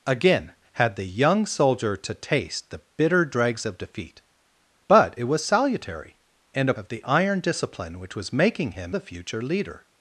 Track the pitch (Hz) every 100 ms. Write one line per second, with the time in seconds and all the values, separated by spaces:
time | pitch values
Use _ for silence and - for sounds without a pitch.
0 | - 127 185 143 78 _ _ - 120 104
1 | 95 95 143 208 208 - 139 120 110 98
2 | - - - 147 87 - _ - _ -
3 | 160 180 156 123 120 117 113 92 87 -
4 | 80 - _ _ _ _ _ _ - 202
5 | 98 107 120 151 - 208 277 226 - 80
6 | - _ _ _ _ 135 131 120 98 113
7 | - 147 196 190 175 160 - - 85 87
8 | 92 110 95 127 196 226 135 98 87 190
9 | - 87 90 110 127 190 117 - _ _